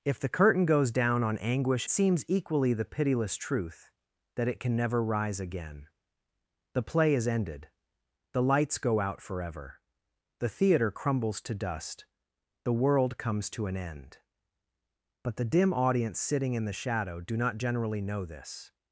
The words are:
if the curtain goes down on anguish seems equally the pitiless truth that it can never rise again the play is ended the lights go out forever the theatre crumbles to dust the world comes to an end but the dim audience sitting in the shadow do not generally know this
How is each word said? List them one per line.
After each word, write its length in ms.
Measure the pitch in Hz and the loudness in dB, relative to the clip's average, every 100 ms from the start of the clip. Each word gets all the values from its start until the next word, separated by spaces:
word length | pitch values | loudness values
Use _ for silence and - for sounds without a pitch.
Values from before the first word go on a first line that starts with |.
if 160 | - 131 | -2 -2
the 100 | 127 | -4
curtain 360 | - 208 180 | 4 4 6
goes 260 | 170 147 131 | 4 4 4
down 320 | 120 120 120 | 2 2 2
on 140 | 113 107 | 2 0
anguish 500 | 110 131 131 123 - | 0 0 2 0 0
seems 340 | - 196 175 - | 0 2 2 0
equally 440 | 190 - 151 131 | -2 0 2 2
the 200 | 110 107 | 2 -2
pitiless 420 | - 139 127 107 | -2 0 2 0
truth 560 | - - 127 82 - - _ _ _ _ | -4 -2 -2 -2 -10 -20 _ _ _ _
that 120 | - 120 | -4 -4
it 120 | - | -2
can 180 | 123 117 | 0 0
never 260 | 120 120 | 2 0
rise 380 | 113 107 107 98 | 0 0 -2 -4
again 480 | 92 90 78 73 71 _ _ _ _ _ _ _ _ | -6 -6 -8 -12 -16 _ _ _ _ _ _ _ _
the 100 | 127 | -6
play 300 | 117 160 156 | 0 2 4
is 140 | 135 117 | 4 2
ended 400 | 117 90 73 - _ _ _ _ _ _ | 0 -2 -6 -14 _ _ _ _ _ _
the 100 | 127 | 0
lights 360 | 131 139 147 - | 2 2 2 -2
go 240 | 127 110 | 0 2
out 200 | 98 - | 0 -4
forever 600 | - 92 87 78 67 - _ _ _ _ _ _ | -8 -6 -6 -8 -14 -18 _ _ _ _ _ _
the 80 | 117 | -6
theatre 460 | - 196 160 110 | 0 4 4 2
crumbles 480 | - 147 135 110 104 | 0 -2 0 0 -4
to 120 | - | -6
dust 520 | 104 98 80 - - - _ _ _ _ _ | -4 -4 -6 -8 -14 -20 _ _ _ _ _
the 80 | 123 | -2
world 460 | 117 139 143 127 - | 2 4 4 2 -2
comes 320 | 120 107 - | -2 -2 -4
to 180 | - 101 | -4 -2
an 80 | |
end 440 | 92 90 76 67 - _ _ _ _ _ _ _ _ _ _ | -2 -6 -10 -16 -20 _ _ _ _ _ _ _ _ _ _
but 120 | 120 | -8
the 160 | 110 113 | -4 0
dim 220 | 165 190 | 4 4
audience 480 | 123 127 127 113 - | 4 2 2 0 -4
sitting 320 | - 143 131 | -2 0 0
in 100 | 120 | 0
the 160 | 107 95 | -2 -4
shadow 400 | 127 113 95 85 | -2 -2 -2 -6
do 160 | 87 | -4
not 220 | 113 123 113 | -2 -2 -2
generally 440 | 123 120 113 107 | -2 0 -2 -2
know 240 | 98 104 | -2 -4
this 460 | 87 76 - - - _ _ | -6 -10 -14 -16 -18 _ _